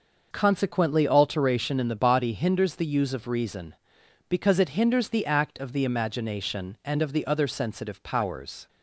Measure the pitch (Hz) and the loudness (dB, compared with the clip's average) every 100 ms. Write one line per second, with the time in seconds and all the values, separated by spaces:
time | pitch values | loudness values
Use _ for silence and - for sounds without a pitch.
0 | _ _ _ - 208 196 196 - 165 156 | _ _ _ 0 2 2 0 0 2 4
1 | 151 143 147 156 135 123 - 135 120 107 | 6 6 6 2 2 0 0 -2 -2 2
2 | 123 127 120 98 170 185 190 - 165 143 | 4 4 0 -2 0 2 0 -2 -2 0
3 | 139 131 120 120 117 98 82 - _ _ | 0 -4 -2 -2 -2 -6 -10 -16 _ _
4 | _ _ _ 180 202 180 165 147 233 247 | _ _ _ 0 2 4 2 2 2 2
5 | 214 226 156 147 151 - 135 139 131 120 | 0 -2 0 0 0 -6 -6 -2 0 0
6 | 110 123 113 104 - 101 92 - - 147 | -2 -4 -4 -4 -6 -8 -8 -10 -6 -2
7 | 151 147 - 147 143 - 117 - 107 98 | -2 -2 -2 -2 -2 -2 -6 -4 -10 -10
8 | - 127 101 69 71 - - _ | -4 -2 -2 -6 -12 -16 -20 _